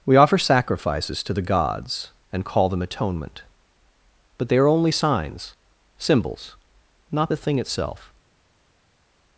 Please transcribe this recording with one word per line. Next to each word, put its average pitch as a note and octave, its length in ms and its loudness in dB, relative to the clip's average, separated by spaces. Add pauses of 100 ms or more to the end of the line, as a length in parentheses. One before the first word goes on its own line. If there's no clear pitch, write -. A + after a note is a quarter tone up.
We C3 100 6
offer D3 220 8
sacrifices F2 840 -2
to G2+ 100 -6
the F#2 100 -2
gods C#2+ 680 -4 (220)
and F#2 120 -4
call F#2+ 240 0
them F#2 120 -4
atonement. F2+ 640 -6 (920)
But A#2+ 120 -6
they B2+ 80 4
are C3+ 100 6
only D#3+ 240 4
signs, A#2 680 -2 (420)
symbols, - 580 -2 (560)
not D3+ 200 0
the D#3 80 -2
thing D3 200 -2
itself. - 560 -6 (1200)